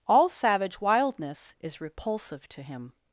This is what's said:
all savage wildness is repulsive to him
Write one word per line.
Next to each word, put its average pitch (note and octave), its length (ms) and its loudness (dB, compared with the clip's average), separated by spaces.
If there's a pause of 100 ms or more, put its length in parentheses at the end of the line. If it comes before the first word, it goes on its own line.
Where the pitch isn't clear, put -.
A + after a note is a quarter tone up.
all D4+ 220 6
savage G3 520 0
wildness G#3 760 0
is D#3+ 220 -10
repulsive D#3+ 680 -8
to - 140 -16
him B2+ 320 -12 (200)